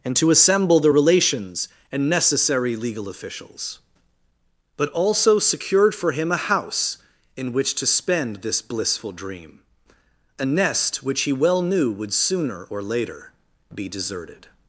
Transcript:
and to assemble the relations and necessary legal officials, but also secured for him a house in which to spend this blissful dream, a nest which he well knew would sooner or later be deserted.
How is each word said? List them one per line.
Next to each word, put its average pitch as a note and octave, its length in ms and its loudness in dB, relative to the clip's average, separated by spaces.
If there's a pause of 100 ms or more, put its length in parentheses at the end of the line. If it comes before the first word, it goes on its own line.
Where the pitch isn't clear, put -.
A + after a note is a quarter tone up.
and B2+ 120 -4
to D#3+ 160 4
assemble F3 480 6
the D3+ 120 6
relations C#3+ 800 2 (220)
and C#3 180 -2
necessary C3 680 0
legal A2 320 -6
officials, - 720 -12 (960)
but D3 140 0
also G#3 480 4
secured G3 560 2
for E3 180 0
him D#3+ 180 -2
a F3 60 2
house - 640 -2 (380)
in B2+ 160 -6
which C3+ 220 0
to C3+ 120 -4
spend C#3 500 0
this G#2 240 -4
blissful A2 520 -4
dream, F2 480 -12 (760)
a C3+ 80 -2
nest D3 580 0
which C3 200 -2
he C#3+ 100 -2
well E3+ 300 2
knew F3 300 0
would G2+ 200 -6
sooner B2+ 560 -2
or G2+ 140 -6
later G2+ 500 -4 (420)
be G2 140 -6
deserted. F2+ 580 -8 (220)